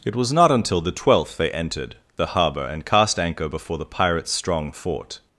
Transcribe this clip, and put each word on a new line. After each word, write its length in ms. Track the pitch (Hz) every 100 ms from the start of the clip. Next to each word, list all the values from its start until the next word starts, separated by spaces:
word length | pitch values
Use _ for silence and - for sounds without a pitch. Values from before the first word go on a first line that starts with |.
It 120 | 117
was 180 | 117 120
not 180 | 156 170
until 300 | 127 - 90
the 100 | 85
twelfth 460 | 87 - 104 76
they 160 | - 80
entered 460 | 78 82 - 62 - _
the 120 | - 85
harbor 380 | 95 80 71
and 220 | 67 78
cast 340 | - 107 107 -
anchor 300 | 85 80 78
before 320 | 80 - 82
the 60 |
pirates' 480 | - - 92 85 -
strong 400 | - - 82 73
fort. 480 | - 92 71 - - _